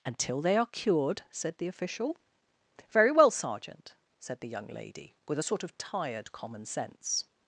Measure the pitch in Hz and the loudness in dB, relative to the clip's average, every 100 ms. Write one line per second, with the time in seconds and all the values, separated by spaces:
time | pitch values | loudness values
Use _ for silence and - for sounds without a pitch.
0 | - 117 - 131 170 208 240 - 226 165 | -8 -6 -4 0 2 2 2 -2 2 2
1 | 139 - - - 160 - 175 - 180 - | 2 -2 -8 -8 -8 -6 -8 -6 -8 -4
2 | 254 339 _ _ _ _ _ - - 220 | -4 -6 _ _ _ _ _ -20 2 6
3 | 226 311 285 - 139 107 - - - _ | 6 8 8 6 -4 -6 -10 -16 -20 _
4 | _ _ - 123 120 107 104 113 107 - | _ _ -10 -8 -6 -8 -8 -10 -12 -14
5 | - _ - 151 - 202 175 - - 202 | -16 _ -4 -4 -2 -4 -4 -10 -8 -4
6 | 151 113 104 - 110 113 107 - 117 - | -4 -6 -10 -12 -12 -10 -8 -6 -8 -10
7 | - - - _ | -4 -4 -6 _